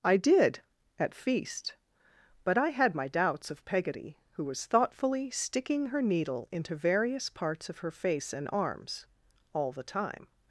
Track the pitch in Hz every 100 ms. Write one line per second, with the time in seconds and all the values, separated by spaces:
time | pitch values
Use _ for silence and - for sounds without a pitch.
0 | 165 190 277 359 151 - _ _ _ -
1 | 165 - - 254 - - - - _ _
2 | _ _ _ - - 202 302 262 254 156
3 | 139 165 180 151 - 151 - 190 180 131
4 | - - _ - 139 131 - 226 247 -
5 | 262 262 269 - - 254 262 285 277 285
6 | 240 170 147 123 - 170 160 156 165 196
7 | 240 269 - - 160 160 - 165 170 -
8 | 190 151 - 135 143 208 160 80 - -
9 | - _ _ _ _ 156 135 131 127 196
10 | 208 - - _ _